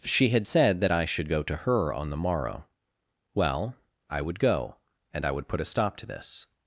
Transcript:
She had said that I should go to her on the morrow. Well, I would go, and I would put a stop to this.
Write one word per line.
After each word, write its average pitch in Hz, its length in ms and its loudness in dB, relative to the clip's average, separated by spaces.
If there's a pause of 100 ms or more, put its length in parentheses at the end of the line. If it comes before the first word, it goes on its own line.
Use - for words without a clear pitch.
She - 260 2
had 113 180 2
said 107 340 4
that 92 120 2
I 85 120 2
should 78 240 -2
go 76 160 0
to - 140 -4
her 95 360 0
on 73 160 -4
the 73 80 -4
morrow. 80 460 -2 (680)
Well, 87 420 0 (340)
I 73 120 -4
would 85 180 -4
go, 73 380 0 (360)
and 76 140 -4
I 69 60 0
would 71 160 -6
put 80 120 -4
a 80 60 -2
stop 104 320 -2
to - 80 -14
this. - 420 -10 (200)